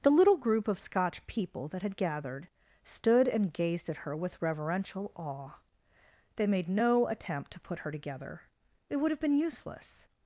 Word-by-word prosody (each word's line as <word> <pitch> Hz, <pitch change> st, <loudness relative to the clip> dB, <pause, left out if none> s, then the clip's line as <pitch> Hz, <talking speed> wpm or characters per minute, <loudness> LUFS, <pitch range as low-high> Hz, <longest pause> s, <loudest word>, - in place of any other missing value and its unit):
The 280 Hz, -, +8 dB
little 370 Hz, +6 st, +9 dB
group 225 Hz, -6 st, +1 dB
of 200 Hz, -3 st, 0 dB
Scotch 180 Hz, -2 st, -1 dB
people 180 Hz, -, -4 dB
that 185 Hz, +4 st, -7 dB
had 205 Hz, -2 st, -3 dB
gathered 150 Hz, -5 st, -3 dB, 0.4 s
stood 240 Hz, +3 st, +4 dB
and 210 Hz, -8 st, +1 dB
gazed 170 Hz, 0 st, -1 dB
at 160 Hz, -2 st, -4 dB
her 145 Hz, 0 st, -6 dB
with 180 Hz, +3 st, -6 dB
reverential 170 Hz, +5 st, -2 dB
awe. 140 Hz, -4 st, -9 dB, 0.8 s
They 215 Hz, -2 st, +2 dB
made 190 Hz, -4 st, +2 dB
no 240 Hz, +5 st, +4 dB
attempt 175 Hz, -10 st, -5 dB
to 180 Hz, -, -10 dB
put 175 Hz, -1 st, -8 dB
her 150 Hz, -, -6 dB
together. 145 Hz, -3 st, -9 dB, 0.5 s
It -, -, -1 dB
would 315 Hz, +3 st, +2 dB
have 310 Hz, -, -2 dB
been 295 Hz, -2 st, +3 dB
useless. 320 Hz, +1 st, -5 dB
185 Hz, 175 wpm, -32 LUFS, 160-230 Hz, 0.8 s, little